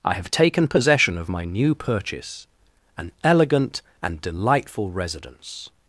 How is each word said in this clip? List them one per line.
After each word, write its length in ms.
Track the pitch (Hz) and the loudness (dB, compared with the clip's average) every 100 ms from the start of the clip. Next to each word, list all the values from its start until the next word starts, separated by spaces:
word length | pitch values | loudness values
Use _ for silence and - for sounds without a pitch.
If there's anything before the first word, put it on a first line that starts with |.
I 120 | - | -2
have 160 | - - | -4 -4
taken 360 | - 165 175 160 | 2 2 4 2
possession 500 | 139 127 147 - 85 | 2 4 4 2 0
of 120 | 85 | -4
my 160 | 87 | -4
new 320 | 87 95 147 147 | -4 0 0 0
purchase 720 | - 107 - 64 - - - _ _ _ _ - | -2 -4 -4 -12 -12 -18 -20 _ _ _ _ -14
an 160 | 85 _ | -14 _
elegant 580 | 156 170 147 143 135 - _ _ | 4 6 6 4 2 -4 _ _
and 180 | 90 80 | -6 -6
delightful 720 | 90 85 110 139 - - 98 | -6 -2 2 0 0 -6 -6
residence. 760 | 90 87 82 64 - - - - _ | -4 -6 -8 -14 -20 -18 -18 -18 _